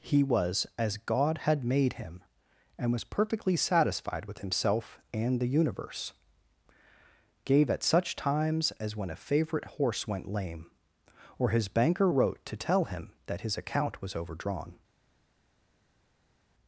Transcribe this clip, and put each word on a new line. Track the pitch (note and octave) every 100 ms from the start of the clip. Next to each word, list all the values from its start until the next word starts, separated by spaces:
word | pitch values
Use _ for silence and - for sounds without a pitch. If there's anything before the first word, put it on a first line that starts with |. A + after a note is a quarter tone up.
He | - C#3+
was | C3+ A2+ F2+ F2+ - -
as | A2+ G#2
God | - A#2+ D3 D#3+
had | - D3+
made | A#2+ C3+ C3+
him, | - E2+ F2 _ _ _ _ _ -
and | A#2+
was | A#2+
perfectly | - - G#3+ G#3+ -
satisfied | F3 - F3 B2 - - E2 G#2
with | -
himself | F#2+ - G#2+ A2 - - _
and | A2 A#2 B2
the | B2
universe; | C#3+ D3+ G2 - - - - _ _ _ _ _ _ _ _ - _ _ _
gave | - C#3 C#3
at | F2
such | - E3+ -
times | - C#3+ D3 D#3 D#3+ D3+ -
as | A2
when | G#2+ F#2
a | D#2+
favourite | - D3 D#3+ D#3 -
horse | - C3+ - -
went | G2 -
lame, | G#2 F#2 E2 D#2+ _ _ _ _ - - -
or | B2
his | A#2 G2+
banker | A2+ C3 F3 F#3+
wrote | C#3 G#2 - -
to | G#2
tell | - F#3+
him | D#3+ F2 - _ -
that | F2+
his | A2 -
account | - C#3+ C#3+ -
was | F#2+ E2
overdrawn. | E2+ F2 G2+ F2+ - - _ _ _ _ _ _ _ _ _ _ _ _ _ _ _ _ _ _